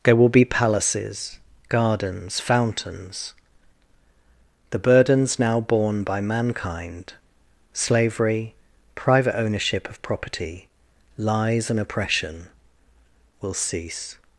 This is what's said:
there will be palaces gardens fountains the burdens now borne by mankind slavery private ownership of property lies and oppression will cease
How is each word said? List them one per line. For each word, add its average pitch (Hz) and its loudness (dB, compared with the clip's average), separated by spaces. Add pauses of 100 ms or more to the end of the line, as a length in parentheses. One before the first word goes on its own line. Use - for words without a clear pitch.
there 120 8
will 120 8
be 123 8
palaces - -2 (320)
gardens 101 0
fountains 98 -2 (1400)
the 110 -4
burdens 131 4
now 117 2
borne 107 0
by 98 -4
mankind 92 -6 (580)
slavery 113 0 (400)
private 127 4
ownership 107 -2
of - -16
property - -8 (480)
lies 110 0
and 110 0
oppression 87 -4 (920)
will 95 -6
cease - -8 (180)